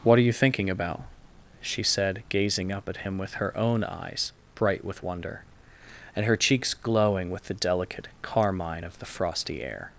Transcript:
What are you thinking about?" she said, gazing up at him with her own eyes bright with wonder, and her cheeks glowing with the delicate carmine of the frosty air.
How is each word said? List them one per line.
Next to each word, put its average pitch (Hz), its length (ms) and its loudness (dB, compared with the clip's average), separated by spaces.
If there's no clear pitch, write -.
What 117 140 10
are 120 100 6
you 117 60 4
thinking 127 340 2
about?" 92 340 -4
she - 220 -6
said, 98 440 0
gazing 98 440 0
up 98 180 -6
at - 180 -8
him 98 120 -4
with 95 240 -6
her 101 180 -2
own 113 260 2
eyes 87 460 -6
bright 101 280 0
with - 180 -8
wonder, 87 400 -6
and 107 120 0
her 113 100 6
cheeks - 380 2
glowing 104 560 2
with 95 160 -8
the 98 80 -4
delicate - 540 -2
carmine 90 640 0
of 87 160 -14
the - 60 -12
frosty 82 580 -4
air. 52 360 -10